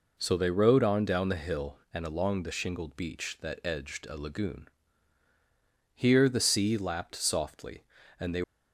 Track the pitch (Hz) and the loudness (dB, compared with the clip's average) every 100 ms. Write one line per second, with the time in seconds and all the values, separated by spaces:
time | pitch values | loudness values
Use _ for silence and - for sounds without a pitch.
0 | _ _ - 90 90 90 110 131 113 104 | _ _ -2 0 2 4 6 6 4 2
1 | 104 90 95 90 78 78 71 - _ 85 | 2 0 0 -2 -2 -4 -4 -10 _ -8
2 | 80 80 95 98 87 - 92 87 80 - | -6 -2 -2 -2 -4 -6 -6 -6 -8 -8
3 | 85 - - - 82 - 87 78 69 - | -8 -6 -12 -8 -10 -6 -4 -4 -6 -12
4 | - 71 76 76 101 - - _ _ _ | -10 -10 -8 -4 -4 -6 -16 _ _ _
5 | _ _ _ _ _ _ _ _ _ _ | _ _ _ _ _ _ _ _ _ _
6 | 123 127 135 120 - 107 101 110 92 85 | 6 8 6 4 2 2 2 0 -2 -4
7 | - - - 85 76 - - - _ - | -8 -4 -2 0 -4 -8 -14 -14 _ -20
8 | - - 90 87 90 _ _ | -20 -8 -4 -4 -6 _ _